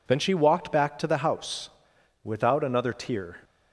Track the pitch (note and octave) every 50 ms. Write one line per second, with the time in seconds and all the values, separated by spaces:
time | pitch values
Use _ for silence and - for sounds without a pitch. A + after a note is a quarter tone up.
0 | _ - B2+ D3 - - F#3+ E3+ D3+ D3+ E3 F3+ - - - D3+ C#3+ C#3+ - -
1 | - D#3 E3 C#3 C#3+ D#3 A#2 - - - - - - - _ _ _ _ _ _
2 | _ _ _ _ _ G#2+ A2 G#2+ A#2+ A#2 C3+ D3+ D3+ C3+ B2 B2 A#2+ B2 A2 -
3 | - - B2 G2+ F#2 E2+ F2 - - _ _ _ _ _